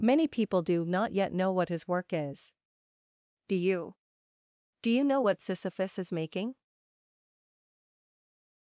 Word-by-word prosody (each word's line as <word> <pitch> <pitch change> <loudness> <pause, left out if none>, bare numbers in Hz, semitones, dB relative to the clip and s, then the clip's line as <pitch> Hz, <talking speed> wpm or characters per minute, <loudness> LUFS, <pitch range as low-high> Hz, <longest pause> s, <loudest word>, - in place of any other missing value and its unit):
Many 280 +7 +6
people 205 -9 +1
do 170 0 +2
not 185 +7 0
yet 195 -1 +1
know 185 +1 +2
what 180 -2 +1
his 165 -1 -4
work 180 0 -2
is. 145 -5 -5 0.9
Do 195 - +1
you? 185 -1 0 0.8
Do 230 - +1
you 245 +4 +5
know 275 -1 +4
what 205 -7 +3
Sisyphus 190 +1 -4
is 180 -1 -5
making? 185 +10 -4
185 Hz, 130 wpm, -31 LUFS, 175-220 Hz, 0.9 s, Many